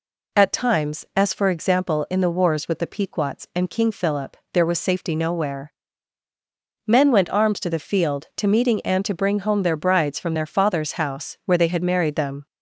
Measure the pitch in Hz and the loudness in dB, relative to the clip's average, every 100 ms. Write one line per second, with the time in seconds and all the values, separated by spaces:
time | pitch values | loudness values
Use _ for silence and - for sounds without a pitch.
0 | _ _ _ 208 196 - 247 175 151 156 | _ _ _ 2 2 2 0 0 -2 -6
1 | - - 196 - 196 170 - 180 185 151 | -4 -2 -2 0 0 0 0 0 0 -2
2 | - 185 180 170 180 156 - 160 170 - | 0 0 0 2 2 0 -2 -4 -4 -4
3 | 196 - 143 - - 180 180 - 226 - | -4 -2 -4 -6 -8 -4 -2 0 0 0
4 | 170 147 139 - _ 175 170 175 - 185 | -2 -2 -6 -12 _ 0 2 0 -2 -2
5 | - 160 165 175 147 139 139 _ _ _ | -2 -2 -2 -2 -4 -6 -12 _ _ _
6 | _ _ _ _ _ _ _ _ - 233 | _ _ _ _ _ _ _ _ 2 4
7 | 285 233 175 202 214 208 180 160 - 196 | 6 4 2 0 0 0 -4 -4 -2 0
8 | 160 143 - - 202 214 247 220 - 185 | 0 -2 -6 -4 0 2 2 0 0 -2
9 | 196 175 196 202 196 208 175 160 180 185 | -2 -2 0 0 0 0 0 0 2 2
10 | 147 - 170 160 156 - 202 175 151 - | 0 -4 -4 -4 -2 0 0 0 -4 -4
11 | 147 139 - - - 175 170 175 175 180 | -4 -6 -12 -10 -2 2 2 0 0 0
12 | 160 147 139 139 - _ | 0 -2 -4 -6 -14 _